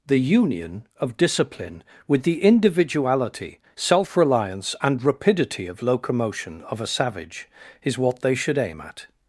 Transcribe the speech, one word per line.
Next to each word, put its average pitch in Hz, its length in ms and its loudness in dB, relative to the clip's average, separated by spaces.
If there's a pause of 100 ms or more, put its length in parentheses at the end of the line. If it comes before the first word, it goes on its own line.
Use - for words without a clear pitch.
The 135 120 4
union 123 680 0 (120)
of 127 160 -4
discipline 90 680 -2 (240)
with 139 160 2
the 170 180 0
individuality, 151 1160 2 (160)
self - 420 2
reliance, 110 640 0
and 135 240 0
rapidity 139 640 0
of 90 140 -12
locomotion 120 840 -2
of 110 160 -8
a 107 80 -6
savage 95 600 -6 (340)
is 131 140 -2
what 127 240 0
they 131 120 0
should 143 240 -2
aim 82 240 -4
at. - 260 -18 (220)